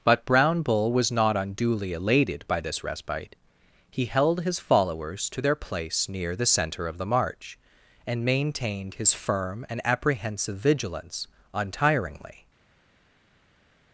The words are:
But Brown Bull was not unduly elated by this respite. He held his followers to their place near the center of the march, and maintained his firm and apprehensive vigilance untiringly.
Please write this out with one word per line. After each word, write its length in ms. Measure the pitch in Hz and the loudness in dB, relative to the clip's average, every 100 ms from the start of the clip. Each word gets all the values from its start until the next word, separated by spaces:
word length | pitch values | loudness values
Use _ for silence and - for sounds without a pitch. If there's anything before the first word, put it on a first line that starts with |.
But 220 | - 117 | 6 4
Brown 360 | - 127 151 170 | 6 4 4 2
Bull 300 | 147 107 110 | 2 2 4
was 200 | 123 117 | 2 2
not 260 | 120 110 104 | 2 2 2
unduly 560 | 98 98 117 110 98 | -2 -2 0 0 -2
elated 500 | 82 95 135 135 73 - | -2 2 4 2 -2 -2
by 120 | 85 | -2
this 240 | 78 - | -2 -6
respite. 520 | - 78 - 78 - - _ _ _ _ _ | -6 -8 -6 -8 -8 -20 _ _ _ _ _
He 160 | - | -6
held 360 | 120 135 147 175 | -2 2 2 2
his 180 | 175 175 | -2 -4
followers 720 | - 117 92 82 78 98 - | 4 4 4 -2 -6 -6 -6
to 120 | - | -2
their 140 | 131 | 0
place 540 | 151 - 92 82 - - | 0 -2 -6 -2 -4 -4
near 260 | 95 87 | -4 -4
the 100 | 90 | 0
center 420 | 120 - 85 87 82 | 2 2 0 -4 -6
of 100 | 85 | -4
the 80 | |
march, 540 | 95 123 95 - - - _ _ _ _ - | 0 0 0 -6 -16 -18 _ _ _ _ -6
and 180 | 120 | -2
maintained 680 | 120 131 151 147 117 101 95 | 0 0 0 -2 -4 -4 -8
his 180 | - 110 | 0 0
firm 520 | - - 98 92 104 - | 0 -2 0 -2 -6 -8
and 120 | 117 | -4
apprehensive 760 | 120 123 147 127 110 104 - 98 | -2 0 0 0 -4 -4 -6 2
vigilance 680 | 127 151 95 80 87 - - _ _ | 2 2 0 -8 -8 -12 -12 _ _
untiringly. 920 | 101 101 - 147 147 82 - - - _ _ _ _ _ _ _ _ _ _ _ _ _ _ _ | -6 -6 0 2 2 -2 -8 -16 -20 _ _ _ _ _ _ _ _ _ _ _ _ _ _ _